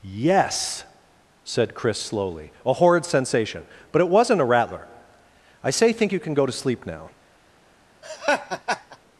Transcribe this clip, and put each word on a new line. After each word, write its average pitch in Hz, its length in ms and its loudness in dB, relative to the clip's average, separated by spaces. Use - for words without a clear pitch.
"Yes," 127 800 0
said - 320 0
Chris - 260 -2
slowly, 90 500 -6
"a 127 80 2
horrid 175 320 4
sensation, 120 600 -2
but 156 100 2
it 175 80 2
wasn't 220 320 4
a 135 40 4
rattler. 117 420 0
I 123 60 -2
say, 226 240 2
think 220 200 -2
you 185 80 -2
can 160 140 -6
go 139 120 2
to 127 60 -4
sleep - 340 -4
now?" 80 240 -12